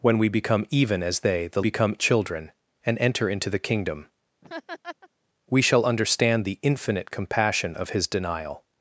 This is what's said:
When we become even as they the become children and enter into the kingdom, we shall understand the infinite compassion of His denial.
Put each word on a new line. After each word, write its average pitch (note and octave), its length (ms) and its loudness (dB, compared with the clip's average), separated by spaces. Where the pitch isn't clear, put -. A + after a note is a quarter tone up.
When A2+ 160 4
we A2 120 4
become G#2+ 420 0
even G#2+ 320 2
as F2 160 -2
they F2 280 0
the G2 140 -2
become G#2 360 2
children F2+ 560 0
and A2+ 140 0
enter B2 300 0
into G2+ 200 -2
the F#2+ 100 0
kingdom, E2 480 -2
we C3 100 4
shall A#2+ 240 4
understand A#2 600 0
the G2 160 -4
infinite A#2 480 -2
compassion G2 680 -2
of F2+ 140 -8
His F#2+ 160 0
denial. E2 580 -6